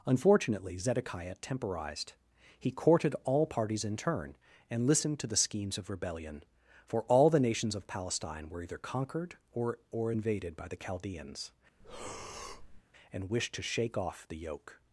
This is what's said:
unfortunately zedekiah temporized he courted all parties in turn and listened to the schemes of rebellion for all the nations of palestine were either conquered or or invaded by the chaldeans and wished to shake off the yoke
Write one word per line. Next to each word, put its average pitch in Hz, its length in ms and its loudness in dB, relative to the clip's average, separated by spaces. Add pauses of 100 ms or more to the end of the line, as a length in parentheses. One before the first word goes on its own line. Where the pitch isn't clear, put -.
unfortunately 127 720 4
zedekiah 92 580 -2
temporized 87 760 -4 (460)
he 127 120 0
courted 160 520 6
all 143 220 4
parties 110 400 -2
in 107 120 -2
turn 82 380 -2 (340)
and 120 180 0
listened 151 320 4
to - 80 -6
the 107 80 -4
schemes 101 420 0
of 101 120 -8
rebellion 82 540 -6 (440)
for 113 160 0
all 135 260 8
the 160 100 6
nations 117 360 2
of 101 120 -8
palestine 80 640 -6
were 85 140 -8
either 85 140 -10
conquered 160 580 -4 (160)
or 120 280 -2 (120)
or 113 200 0
invaded 104 460 0
by 80 120 -10
the 87 100 -8
chaldeans 80 760 -8 (1600)
and 95 180 -6
wished 117 240 0
to - 80 -6
shake 117 340 -2
off 90 320 -4
the 82 100 -10
yoke 78 420 -10 (120)